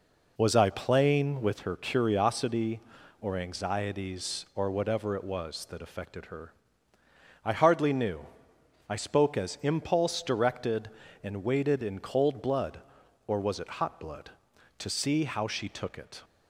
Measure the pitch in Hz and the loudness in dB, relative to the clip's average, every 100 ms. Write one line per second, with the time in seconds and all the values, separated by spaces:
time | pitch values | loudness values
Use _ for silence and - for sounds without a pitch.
0 | _ _ _ - 110 113 98 - - 131 | _ _ _ 2 6 8 6 2 2 4
1 | 143 143 143 139 107 101 98 87 - 131 | 6 4 0 0 -2 -2 -6 -6 0 2
2 | 113 101 107 - 123 113 110 113 - - | 4 4 4 2 -2 0 -2 -4 -12 -20
3 | - _ 107 92 90 90 95 101 101 98 | -20 _ -4 -4 -4 -4 -2 -2 -2 -4
4 | 95 92 - - - - 98 95 104 110 | -6 -6 -8 -8 -8 -2 0 0 0 0
5 | 104 98 95 92 80 - - 85 82 - | 0 -4 -4 -6 -6 -10 -12 -12 -10 -12
6 | 85 90 - 82 82 _ _ _ _ _ | -10 -12 -12 -14 -14 _ _ _ _ _
7 | _ _ - - 110 110 160 170 147 135 | _ _ -20 -8 -4 6 6 6 2 2
8 | 113 78 - - - _ _ _ - 104 | 0 -2 -12 -20 -20 _ _ _ -8 -6
9 | - 151 147 120 92 - 139 160 - 175 | 2 4 4 2 -4 -2 -2 -2 0 2
10 | 170 - - 113 123 - 123 110 107 - | 2 -2 -2 2 2 2 -2 -2 -4 -18
11 | - - 101 101 98 135 139 139 110 95 | -20 -12 -8 -6 -2 0 0 0 -2 -8
12 | - 131 143 131 120 135 87 - - - | -2 2 2 0 -2 -2 -4 -8 -20 -20
13 | _ _ - 104 101 92 85 - 165 - | _ _ -4 0 0 -2 -8 -4 -4 -4
14 | - - - - _ _ - _ 98 - | -12 -12 -16 -20 _ _ -20 _ -6 -4
15 | 139 151 143 110 110 - 101 - - - | 0 0 0 -2 -4 -4 -8 -8 -8 -8
16 | - - - _ | -16 -20 -20 _